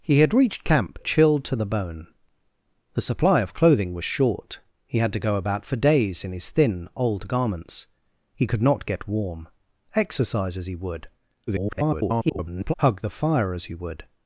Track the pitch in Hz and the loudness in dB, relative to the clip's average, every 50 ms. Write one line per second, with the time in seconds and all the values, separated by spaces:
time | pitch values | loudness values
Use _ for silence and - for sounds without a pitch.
0 | _ - 143 139 156 143 208 254 269 214 - - _ - 160 135 98 - - - | _ 4 6 6 6 6 6 4 4 4 0 -6 _ 2 2 2 2 -2 -8 -10
1 | - - - - 160 151 151 143 135 - 135 113 107 101 107 107 95 85 82 80 | -6 -2 4 4 6 6 4 2 0 -4 -2 -2 -2 -2 -2 -4 -4 -4 -8 -10
2 | 85 _ _ _ _ _ _ _ _ _ _ _ _ _ _ _ _ _ _ 120 | -12 _ _ _ _ _ _ _ _ _ _ _ _ _ _ _ _ _ _ -4
3 | - - 117 - 151 185 185 127 101 - - - 165 170 151 104 98 90 90 87 | -2 -2 -2 2 2 4 4 2 0 -2 0 4 6 6 6 6 2 -2 -4 -6
4 | 85 - - - 131 123 95 - - _ - - _ _ _ _ _ _ - 113 | -4 -4 0 2 2 2 2 -2 -8 _ -18 -18 _ _ _ _ _ _ -2 0
5 | 113 110 101 104 98 110 104 101 87 101 98 104 - - 131 113 110 143 156 143 | 0 0 -2 -2 -2 -2 -2 -2 -2 -2 -4 -4 -4 -6 -4 2 2 4 4 4
6 | 110 98 90 - - 92 92 90 - - - 160 151 120 95 87 85 - _ - | 2 0 -2 -4 -6 -6 -6 -4 -6 -2 2 2 2 2 0 -4 -8 -10 _ -2
7 | 127 120 104 95 98 92 123 127 127 113 95 82 82 - - - - _ _ _ | 0 0 0 -2 -4 -4 -2 0 0 -2 -4 -6 -8 -10 -12 -12 -12 _ _ _
8 | _ _ _ _ _ _ _ - 127 104 - 101 113 139 143 - - - 98 - | _ _ _ _ _ _ _ -4 -2 0 0 2 2 2 2 0 -2 -6 -6 -6
9 | - 101 104 107 104 92 85 80 80 - _ _ _ _ _ _ _ _ - 220 | -4 -4 -4 -2 -2 -4 -6 -10 -12 -16 _ _ _ _ _ _ _ _ -2 -2
10 | 214 - - - 123 - - 107 95 92 90 95 87 90 92 85 92 92 82 82 | -2 0 0 -2 0 0 0 -2 -2 -2 -4 -6 -6 -8 -8 -8 -6 -8 -8 -8
11 | - - _ _ _ _ _ _ _ - 98 92 95 104 - - 147 156 151 78 | -10 -16 _ _ _ _ _ _ _ -4 -4 -2 -2 -4 -2 -2 0 0 0 0
12 | - 95 117 95 - - - - 85 85 87 90 98 - 165 - - 131 98 95 | -2 0 0 0 -2 -2 -4 -4 -8 -6 -6 -8 -4 -4 -2 2 2 0 0 0
13 | - 101 - - - 160 160 131 104 92 90 85 - - 92 85 87 85 80 - | -8 -8 -6 -2 -2 0 2 2 0 0 -2 -4 -6 -8 -8 -8 -8 -8 -10 -10
14 | - _ _ _ _ | -14 _ _ _ _